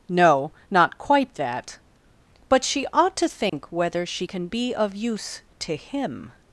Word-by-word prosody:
"No; 160 -5 +5 0.2
not 175 -4 +5
quite 280 -3 +2
that. - - -5 0.7
But 265 -1 +6
she 265 0 0
ought 350 +6 +4
to 335 -1 +2
think 195 - -4
whether 175 0 -1
she 180 - -4
can 180 -1 -6
be 235 +4 -3
of 210 -2 -1
use 215 -1 -5 0.2
to 160 - -4
him." 280 - -7
205 Hz, 155 wpm, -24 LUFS, 175-265 Hz, 0.7 s, But